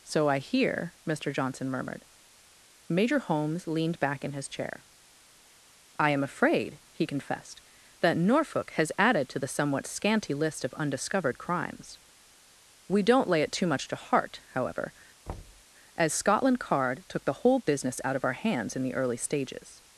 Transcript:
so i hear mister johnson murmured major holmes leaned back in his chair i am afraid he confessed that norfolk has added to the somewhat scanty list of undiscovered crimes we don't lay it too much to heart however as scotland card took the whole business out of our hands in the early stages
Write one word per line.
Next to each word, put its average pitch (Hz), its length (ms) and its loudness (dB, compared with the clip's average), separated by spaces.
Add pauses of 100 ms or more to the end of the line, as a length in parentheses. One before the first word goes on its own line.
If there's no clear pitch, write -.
so 151 240 2
i 139 120 2
hear - 560 0 (100)
mister 151 260 -2
johnson 135 380 -2
murmured - 360 -6 (840)
major 240 300 2
holmes 156 480 -2
leaned 160 320 -2
back 143 260 -2
in 143 80 -6
his 139 140 -8
chair - 360 -8 (1160)
i 151 100 4
am 139 140 2
afraid 156 560 0 (120)
he 160 160 -2
confessed - 540 -8 (380)
that 165 180 4
norfolk 208 540 2
has 160 260 0
added 190 320 4
to - 100 -6
the 139 80 -2
somewhat 143 400 0
scanty - 460 0
list 156 320 -2
of 131 80 -6
undiscovered 147 640 -2
crimes - 640 -6 (880)
we 196 160 2
don't 247 260 6
lay 160 120 4
it - 100 0
too - 160 0
much 143 220 0
to 147 60 -4
heart - 460 0 (120)
however - 400 -4 (1040)
as 165 180 2
scotland 247 460 2
card 135 480 0
took - 180 -6
the - 180 -2
whole 254 160 6
business 135 440 -2
out 135 120 0
of 127 80 -2
our 127 100 0
hands 127 420 -2
in 131 80 -2
the 127 120 -4
early 123 220 0
stages - 680 -6 (140)